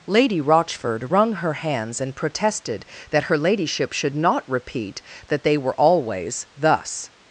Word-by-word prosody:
Lady 210 Hz, -, +3 dB
Rochford 150 Hz, -5 st, +1 dB
wrung 215 Hz, +4 st, +4 dB
her 170 Hz, -4 st, -3 dB
hands 130 Hz, -8 st, -4 dB
and 135 Hz, 0 st, -5 dB
protested 210 Hz, +9 st, -2 dB, 0.3 s
that 150 Hz, -1 st, +3 dB
her 160 Hz, 0 st, +2 dB
ladyship 170 Hz, -1 st, 0 dB
should 145 Hz, -2 st, -2 dB
not 165 Hz, +2 st, +1 dB
repeat 125 Hz, -5 st, -5 dB, 0.3 s
that 150 Hz, -, -2 dB
they 150 Hz, -1 st, +4 dB
were 130 Hz, -2 st, -2 dB
always 150 Hz, -, +2 dB
thus. -, -, 0 dB
155 Hz, 150 wpm, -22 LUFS, 135-175 Hz, 0.3 s, wrung